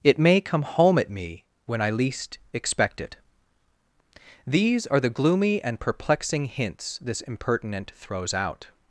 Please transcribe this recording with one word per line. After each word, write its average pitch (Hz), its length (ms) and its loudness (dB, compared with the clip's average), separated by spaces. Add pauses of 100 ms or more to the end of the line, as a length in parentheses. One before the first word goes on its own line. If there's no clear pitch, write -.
It 143 140 6
may 175 240 6
come 160 220 -2
home 175 340 4
at 127 120 0
me 87 360 -10 (200)
when 117 160 -2
I 107 100 2
least 127 480 -4 (140)
expect - 460 0
it.' - 180 -12 (1300)
These 214 400 2
are 139 120 2
the 127 100 2
gloomy 185 540 2
and 117 160 -4
perplexing - 680 -2
hints - 560 -6
this 120 200 -6
impertinent 107 760 -4
throws 92 360 -6
out. 92 360 -6 (220)